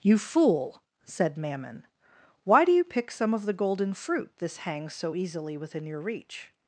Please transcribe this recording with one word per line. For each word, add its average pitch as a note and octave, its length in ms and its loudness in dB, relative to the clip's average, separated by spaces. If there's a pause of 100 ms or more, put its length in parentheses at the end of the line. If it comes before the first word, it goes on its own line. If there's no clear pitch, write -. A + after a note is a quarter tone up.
'You G#3 160 6
fool!' G3+ 640 2 (240)
said D#3 320 -2
Mammon, C3+ 480 -10 (580)
'why B3+ 220 6
do F4+ 60 4
you F4 120 6
pick A#3+ 280 -4
some A3 220 0
of G#3 120 -4
the G#3 80 -2
golden G3 400 0
fruit - 460 -4
this E3 180 -6
hangs D3+ 360 -8
so D#3+ 220 -6
easily D#3 440 -6
within D#3 280 -8
your D#3 140 -8
reach?' - 540 -10 (160)